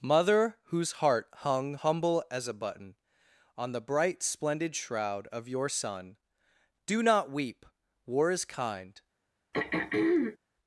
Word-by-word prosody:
Mother 210 Hz, -, +5 dB
whose 170 Hz, -3 st, -1 dB
heart 145 Hz, -7 st, +3 dB
hung 140 Hz, 0 st, -1 dB
humble 165 Hz, +3 st, +2 dB
as 125 Hz, 0 st, -4 dB
a 120 Hz, -, -4 dB
button 100 Hz, -2 st, -9 dB, 0.6 s
On 125 Hz, +1 st, -5 dB
the 120 Hz, -, -4 dB
bright 150 Hz, +9 st, +1 dB
splendid 155 Hz, +2 st, 0 dB
shroud 105 Hz, -8 st, -3 dB
of 115 Hz, +2 st, -10 dB
your 130 Hz, +2 st, -1 dB
son, 95 Hz, -8 st, -4 dB, 0.7 s
Do 220 Hz, +4 st, +2 dB
not 215 Hz, -8 st, +5 dB
weep. 135 Hz, -4 st, -5 dB, 0.4 s
War 145 Hz, +8 st, +3 dB
is 180 Hz, -1 st, 0 dB
kind. 105 Hz, -6 st, -7 dB
140 Hz, 125 wpm, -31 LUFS, 115-165 Hz, 0.7 s, Mother